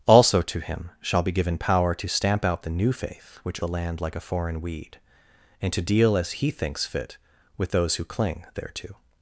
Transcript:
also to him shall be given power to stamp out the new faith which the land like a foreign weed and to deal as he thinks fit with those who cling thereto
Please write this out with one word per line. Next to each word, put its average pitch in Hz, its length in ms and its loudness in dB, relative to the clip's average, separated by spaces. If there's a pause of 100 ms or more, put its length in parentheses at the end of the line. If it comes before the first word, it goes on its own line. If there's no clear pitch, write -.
also 113 340 8
to - 180 -6
him 80 400 -10
shall - 220 0
be 90 100 0
given 87 260 0
power 90 380 2
to - 120 -10
stamp 101 360 0
out 87 200 -2
the 82 60 -8
new 92 220 0
faith - 520 -10
which - 200 -6
the 87 80 -2
land 85 340 -4
like 82 140 -4
a 85 60 -8
foreign 82 400 -4
weed 82 380 -10 (640)
and 95 120 -2
to 104 80 -2
deal 104 360 4
as 87 160 -2
he - 180 -2
thinks - 340 -6
fit - 320 -8 (400)
with 95 140 -2
those 85 260 2
who 85 80 -6
cling 92 400 -4 (100)
thereto - 420 -10 (240)